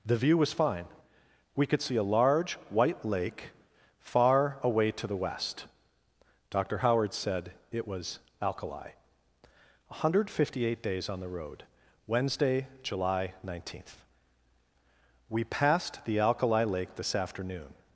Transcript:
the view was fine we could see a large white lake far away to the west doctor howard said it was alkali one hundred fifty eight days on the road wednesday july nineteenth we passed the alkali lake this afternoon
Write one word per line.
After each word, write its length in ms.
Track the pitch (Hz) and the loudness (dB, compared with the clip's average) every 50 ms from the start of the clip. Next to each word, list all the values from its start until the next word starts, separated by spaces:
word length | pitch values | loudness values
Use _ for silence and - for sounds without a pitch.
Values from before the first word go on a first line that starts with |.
| _ | _
the 120 | 107 117 | 0 2
view 200 | 110 117 147 165 | 4 4 4 6
was 160 | 170 156 - - | 4 4 2 2
fine 320 | - 160 139 98 87 87 - - - _ _ _ _ _ _ _ _ _ _ _ | 0 0 0 0 -4 -8 -12 -16 -20 _ _ _ _ _ _ _ _ _ _ _
we 120 | 135 143 | -2 0
could 140 | - - 143 | 0 0 -2
see 140 | - - 127 | -2 0 0
a 160 | 113 101 98 | 0 2 4
large 420 | 107 110 123 135 143 160 175 175 - - - - | 4 4 6 6 4 2 0 -2 -8 -12 -12 -2
white 360 | 101 107 120 156 - - - | 2 4 4 4 2 -4 -2
lake 460 | 110 101 92 90 87 - - - - - - _ _ _ _ _ _ _ _ | -2 0 0 -2 -4 -6 -10 -16 -18 -18 -20 _ _ _ _ _ _ _ _
far 580 | _ - - 123 120 127 131 139 143 143 139 - - | _ 0 2 4 6 6 6 4 2 0 -2 -2 -2
away 280 | 123 110 110 110 110 | 2 4 4 2 2
to 140 | 107 - - | 0 -4 -6
the 100 | 98 101 | -4 -2
west 500 | 92 92 85 - - - - - - - - _ _ _ _ _ _ _ _ _ _ _ _ _ _ _ _ | -2 -2 -4 -4 -6 -8 -8 -8 -12 -16 -18 _ _ _ _ _ _ _ _ _ _ _ _ _ _ _ _
doctor 300 | - 98 95 - 107 98 | -2 -2 0 0 -2 2
howard 340 | - 120 117 117 107 101 - | 4 4 4 4 2 0 -2
said 380 | - - 107 95 90 87 90 - - _ _ | -4 -4 -2 -4 -4 -6 -8 -18 -20 _ _
it 160 | - 117 113 | -6 -6 -6
was 320 | 104 98 92 85 - - - _ _ _ _ | -4 -6 -8 -8 -10 -12 -14 _ _ _ _
alkali 480 | 104 98 92 - - 82 71 71 - - - _ _ _ _ _ _ _ _ _ - - _ _ - _ _ _ _ | -4 -4 -4 -4 -8 -8 -8 -10 -12 -16 -18 _ _ _ _ _ _ _ _ _ -20 -20 _ _ -20 _ _ _ _
one 120 | _ - - | _ -6 0
hundred 300 | - 160 165 202 214 202 | 0 2 2 2 0 0
fifty 260 | - - 151 - - | 0 0 0 0 0
eight 260 | 131 120 117 117 110 | -2 0 0 -2 -2
days 260 | - 104 95 92 90 | -2 -4 -2 -2 -4
on 120 | - 98 92 | -6 -6 -6
the 80 | 92 | -8
road 380 | 90 90 87 78 73 71 - - _ _ _ _ _ _ _ _ | -8 -6 -8 -8 -8 -12 -14 -18 _ _ _ _ _ _ _ _
wednesday 600 | - 113 120 131 139 - - 147 131 131 131 131 - - - | 0 0 2 2 0 0 0 2 2 2 0 -2 -6 -18 -12
july 540 | - - 104 92 92 92 95 92 95 92 - - - | -8 -6 -4 -2 0 0 0 0 -2 -4 -6 -10 -10
nineteenth 600 | 92 87 87 - - - - - - - - _ _ _ _ _ _ _ _ _ _ _ _ _ _ _ _ _ _ _ _ _ _ _ _ _ _ | -8 -8 -8 -10 -12 -14 -14 -16 -18 -20 -20 _ _ _ _ _ _ _ _ _ _ _ _ _ _ _ _ _ _ _ _ _ _ _ _ _ _
we 140 | 110 113 117 | -4 -4 -4
passed 600 | - - - 143 143 156 180 - - - - - | -4 -2 0 2 2 2 2 -2 -8 -14 -10 -6
the 140 | 117 107 104 | -2 0 2
alkali 440 | 107 113 120 - 131 117 110 110 117 | 4 2 2 2 2 2 2 2 2
lake 320 | 110 95 92 92 - - | 0 0 -2 -4 -6 -8
this 180 | - - - - | -8 -6 -4 -2
afternoon 640 | 101 92 87 - - 95 92 92 85 76 69 69 - _ _ _ | -4 -4 -4 -6 -10 -8 -8 -8 -10 -12 -14 -20 -20 _ _ _